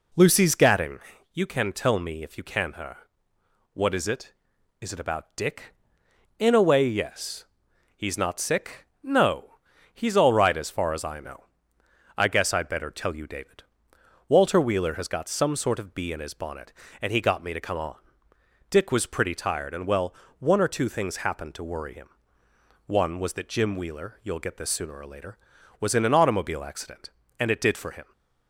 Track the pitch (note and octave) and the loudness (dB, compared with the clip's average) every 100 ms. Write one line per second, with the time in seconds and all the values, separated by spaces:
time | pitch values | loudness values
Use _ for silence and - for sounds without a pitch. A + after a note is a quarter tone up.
0 | _ - F3+ - F3+ - C3+ G2 D2+ C2+ | _ 6 6 8 4 6 6 6 0 -8
1 | - - _ D#3+ F#3 C3 G#2 - C3+ G#2 | -18 -20 _ -8 -4 -2 -2 0 2 2
2 | E2+ D#2 D#2 - - - E2+ D2 C#2+ A#1+ | -2 -8 -10 -12 -6 -4 -4 -6 -14 -14
3 | _ _ _ _ _ _ _ - G2 F#2 | _ _ _ _ _ _ _ -2 0 0
4 | F2+ B2+ - _ _ _ _ _ F#2+ F2+ | -4 -6 -8 _ _ _ _ _ -12 -8
5 | E2 D#2+ - - A2+ - - _ _ _ | -6 -6 -8 -6 -6 -6 -20 _ _ _
6 | _ _ _ _ A3+ A#3+ F3 C#3 C3+ G#2 | _ _ _ _ 4 4 6 6 4 0
7 | D#2+ - - - _ _ _ _ _ _ | -4 -8 -12 -12 _ _ _ _ _ _
8 | G#2 F2+ F2+ - - E3 - - _ _ | -6 -2 -2 -2 -2 -4 -4 -20 _ _
9 | C4+ C#4 C3+ C#2+ - _ _ _ _ - | -2 2 4 2 -10 _ _ _ _ -6
10 | - G3 D3 A2 F#2+ D#2+ D2+ - E2+ D#2+ | 0 6 6 8 4 4 -4 -2 -2 -2
11 | E2 D2+ C#2 - _ _ _ _ _ _ | -6 -10 -14 -18 _ _ _ _ _ _
12 | _ - G2+ G#2 F#2+ F#2 E2+ E2+ D2+ - | _ -4 0 2 0 -2 -4 -6 -8 -6
13 | G2 D#2 D#2 C#2+ C2+ - _ _ _ _ | -6 -6 -10 -12 -14 -20 _ _ _ _
14 | _ _ _ D#3+ F#3+ F#3 B2 G2 F2 D#2+ | _ _ _ 6 6 4 4 2 0 -4
15 | F2+ E2+ - - D3 D3 C3+ A2 G2+ - | -6 -6 -6 -2 -2 0 -2 -2 -6 -6
16 | F2 D#2 D2+ - D#2 C#2 - - - - | -6 -6 -10 -10 -10 -10 -16 -20 -20 -8
17 | G#2+ A2+ G#2 F2+ E2+ E2 - F2 D#2 - | -2 0 0 -2 -6 -8 -6 -6 -6 -10
18 | _ _ _ _ _ _ _ G3 - A#2+ | _ _ _ _ _ _ _ 0 2 -2
19 | - - F2+ E2 G2 D#2 C#2+ E2+ F#2 G2+ | 0 -2 -2 -2 -4 -4 -6 -6 0 0
20 | F2+ - - _ C3+ G3+ F#3 - B2 - | 0 -6 -20 _ 0 2 2 0 -4 -2
21 | F#2+ - G2+ F2 D#2 - E2+ E2+ D2 B1 | -6 -4 -4 -6 -12 -10 -8 -6 -8 -12
22 | - _ _ _ _ _ _ _ - G2+ | -20 _ _ _ _ _ _ _ 0 2
23 | E2+ F2 F#2 - - A#2 G#2+ F#2+ E2+ D2 | 2 -2 -4 -6 -6 -2 -2 -2 -8 -8
24 | F#2+ - G2+ E2+ F2+ - D#2+ - E2 C#2+ | -14 -12 -8 -6 -8 -8 -6 -4 -6 -10
25 | C#2+ C#2+ D#2+ - _ _ - _ G#2+ A#2 | -16 -16 -16 -20 _ _ -20 _ 0 2
26 | A2 D3+ D#3 G#2 E2+ D2+ C#2 - - - | 4 6 6 4 -2 -8 -8 -12 -14 -16
27 | - _ _ _ A#2 G#2+ A2+ - E2+ D#2 | -20 _ _ _ -2 2 2 0 -8 -12
28 | - _ _ _ | -20 _ _ _